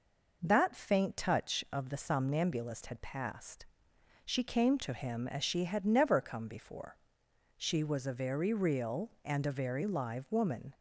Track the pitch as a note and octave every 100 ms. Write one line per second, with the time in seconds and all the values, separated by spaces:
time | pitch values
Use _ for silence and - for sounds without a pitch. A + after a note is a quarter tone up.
0 | _ _ _ _ E3+ G#3+ F#4 - - F#3+
1 | F#3+ - - C#3+ - - - C#3+ C3 C#3+
2 | - C#3+ C3 D3+ F3+ B2+ A#2 A2+ - A2+
3 | - C3+ A#2+ - - - - _ _ _
4 | _ _ - - B3 A#3 A#3+ C#4 - B2
5 | C3 A#2 B2 C#3+ - E3+ F3 G#3 G3 A#3
6 | D4 D3+ - A#2 A2+ G#2+ - - - -
7 | _ _ _ _ _ _ - E3 D3+ C#3+
8 | C3 B2 C3 C#3 F#3 A3+ F3+ C3+ A#2 C3
9 | A3 - - C#3+ C#3+ C#3 B2+ C3 G#3 E3+
10 | A#2+ A#2+ C3+ A3 G#3 A2 C3+ -